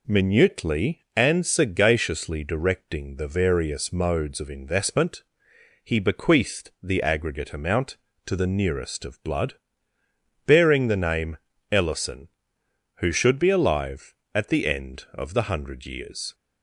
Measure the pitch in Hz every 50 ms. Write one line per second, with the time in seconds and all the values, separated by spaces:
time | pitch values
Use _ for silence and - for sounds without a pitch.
0 | _ - 104 101 95 95 98 117 175 202 - - - 82 76 76 95 147 170 _
1 | _ _ _ 113 120 143 165 180 170 - - - 156 110 87 92 98 110 120 120
2 | - - 82 - - - 82 78 76 76 80 78 80 92 92 _ _ _ 82 76
3 | 71 69 69 67 78 71 76 92 92 92 90 87 82 76 73 - - - - 90
4 | 90 87 87 82 76 73 71 - 76 69 71 69 67 69 82 98 - - _ 139
5 | 165 175 - - _ _ _ _ _ _ _ _ - _ _ _ _ - 120 110
6 | 92 104 95 - - - 170 139 98 - - - - - _ _ - 92 95 82
7 | - 76 80 78 80 80 69 73 71 - - 73 73 85 101 123 135 - - _
8 | _ _ _ _ _ - 98 87 92 92 95 101 101 87 71 67 62 - - -
9 | - 67 - _ _ 78 73 71 107 131 - _ _ _ _ _ _ _ _ _
10 | _ _ _ _ _ _ _ _ _ - 147 170 170 156 147 139 127 117 104 95
11 | 87 82 82 80 80 80 80 - _ _ _ _ _ _ 104 101 90 80 76 -
12 | - - 62 64 69 _ _ _ _ _ _ _ _ _ _ _ _ _ _ -
13 | - 87 82 - - 123 131 139 170 185 196 185 151 92 78 73 69 67 69 67
14 | - - _ _ _ _ _ 104 110 - 160 151 - 76 71 69 67 65 65 -
15 | - _ - - 67 67 90 117 104 - 95 76 69 69 67 62 - 67 64 64
16 | 65 - - - - - - _ _ _ _ _